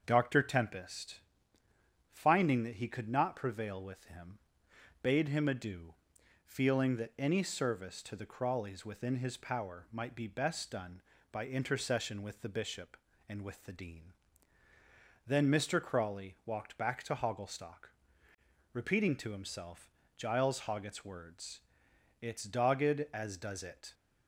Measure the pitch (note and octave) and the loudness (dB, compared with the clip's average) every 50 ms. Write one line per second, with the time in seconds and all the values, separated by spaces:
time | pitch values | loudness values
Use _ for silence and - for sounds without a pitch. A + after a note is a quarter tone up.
0 | _ - A#2 A#2+ A#2+ - - D3 C#3 - - C3 A2+ G2+ - F#2 F2+ - - - | _ 8 6 6 6 8 4 4 4 6 2 2 2 2 -4 -10 -10 -10 -12 -12
1 | - - - - _ _ _ _ _ _ _ _ _ _ _ _ _ _ _ _ | -12 -12 -16 -20 _ _ _ _ _ _ _ _ _ _ _ _ _ _ _ _
2 | _ _ _ - - D3+ E3 G3 F#3+ D3+ C3 A#2+ A2+ A#2 A#2 G2+ A#2+ A2 - - | _ _ _ 4 6 8 8 8 8 6 6 4 2 -2 -2 -4 -4 -4 -4 -6
3 | A2 G#2+ B2 C#3 D#3+ F#3+ - - - B2+ G#2+ A2 A2 G#2 G2 F#2+ F#2+ F#2+ F#2 - | -4 0 2 2 2 2 0 -2 -4 -2 -2 -2 -4 -4 -4 -6 -8 -10 -12 -12
4 | - - E2 F2 E2+ F2 G2 - _ _ _ _ _ _ - - - - _ _ | -16 -16 -16 -14 -14 -14 -16 -18 _ _ _ _ _ _ -20 -20 -20 -20 _ _
5 | - B2+ C3+ D3+ D#3+ C#3+ C#3+ D3+ D3+ C#3+ C3 A#2+ A#2 G#2+ F#2 F2 E2 E2 - _ | 2 4 4 4 4 2 2 2 2 2 0 0 -4 -8 -8 -8 -12 -16 -20 _
6 | _ _ _ - _ _ _ _ _ _ - - C3 C3+ C3+ C3 C3 C3 B2+ A2+ | _ _ _ -20 _ _ _ _ _ _ -2 4 4 6 6 6 4 4 2 0
7 | A2+ - _ - C3+ C#3+ E3+ G3 F3+ - - - C#3+ B2 A2+ F2+ F#2+ F#2 - - | -2 -6 _ -2 2 2 2 2 2 0 -2 0 0 0 0 -2 -6 -12 -12 -14
8 | - - A2 G2+ A2 - - - B2+ B2 C3 B2+ G#2 G2+ F#2+ F#2 - A2 G#2 - | -12 -10 -10 -10 -10 -12 -6 -2 0 0 0 0 -2 -6 -10 -10 -10 -12 -8 -4
9 | - B2 C3 B2 B2+ B2+ A#2+ - - - B2+ B2 G#2+ F#2 F2 F2 E2+ _ A2+ A2+ | -2 -2 0 0 -2 -4 -4 -6 -4 -4 -2 -2 -2 -6 -8 -14 -14 _ -6 -6
10 | A#2 B2 B2 A#2 A#2 G#2 F#2 - C3+ D#3+ D#3+ - - - - G2+ F#2 F2+ F2+ F#2 | -6 -6 -6 -8 -8 -6 -2 0 0 0 0 -2 -8 -6 -8 -8 -8 -8 -12 -16
11 | _ _ _ _ _ _ - G#2+ A2+ C3+ C3 C3+ B2+ - C#3+ B2 - - B2 A2+ | _ _ _ _ _ _ -6 -6 -4 -2 -2 -2 0 0 0 0 2 2 2 2
12 | - - G#2+ G2+ G2+ G#2+ - - - A2 F#2+ A2+ G#2 - - - F2 _ - _ | 2 -2 -6 -6 -6 -8 -10 -8 -10 -4 -4 -4 -4 -4 -6 -10 -12 _ -18 _
13 | _ _ _ _ _ - G#2 G#2 G2 G2 F#2+ - - - F#2+ - F#2+ E2+ E2 E2 | _ _ _ _ _ -10 -10 -8 -8 -8 -10 -10 -14 -16 -12 -12 -12 -12 -12 -16
14 | D#2+ F2+ - _ _ _ _ _ _ _ _ _ _ _ - - - - - - | -18 -20 -20 _ _ _ _ _ _ _ _ _ _ _ -20 -20 -20 -20 -20 -20
15 | - - - _ _ A#2 C#3 D3 D3 C#3 D3 D#3 C#3+ - - E3+ - - - B2+ | -20 -20 -20 _ _ 2 4 6 6 6 6 4 2 2 0 -2 0 2 2 2
16 | A2 G#2 G2+ G2 F#2+ F#2+ F#2 _ _ - A2 G#2 - - - - A2 A2+ B2+ - | 2 2 -2 -6 -10 -12 -14 _ _ -4 -4 -4 -4 -8 -8 -2 -2 -2 -2 -2
17 | - - D3 - - A#2 G2+ G#2+ G2+ - - - F#2 E2 E2 - - - _ _ | -4 -4 -2 0 0 -2 -2 -4 -8 -10 -10 -12 -12 -14 -16 -20 -20 -20 _ _
18 | _ _ _ _ _ - - _ _ _ _ _ _ _ _ A#2+ A#2+ - F#3+ A3 | _ _ _ _ _ -20 -20 _ _ _ _ _ _ _ _ -8 -2 0 2 4
19 | G#3+ F#3 C3+ - - A2+ G2+ G2 F#2+ - - G2+ F2 F2 E2+ - - _ _ _ | 4 2 2 0 -4 -8 -8 -8 -8 -8 -8 -8 -8 -10 -12 -16 -20 _ _ _
20 | _ _ _ - - A2+ A2+ B2+ C3+ C3+ C3 - - - G#2+ G#2 G2 G#2 - - | _ _ _ -8 -2 0 2 4 4 2 2 -2 -4 -4 -4 -4 -4 -8 -12 -12
21 | - G2+ F#2 F2 E2 E2 E2+ - - - - - _ _ _ _ _ _ _ _ | -12 -12 -12 -12 -14 -16 -16 -14 -14 -14 -14 -16 _ _ _ _ _ _ _ _
22 | _ _ _ _ A#2+ A#2 A2 - - G#2 F#2+ B2 A#2+ B2+ C3+ C3 D3 D3 D3 C#3+ | _ _ _ _ -8 -8 -8 -8 -10 -2 2 4 6 6 6 4 4 2 2 0
23 | D3 - - G#2+ A2 G#2 F#2+ F2+ A2 G#2 G2 F2+ F#2 F2 - _ - - - _ | -4 -6 -6 -6 -6 -6 -6 -8 -8 -8 -8 -8 -10 -10 -12 _ -18 -20 -20 _
24 | _ _ _ _ _ | _ _ _ _ _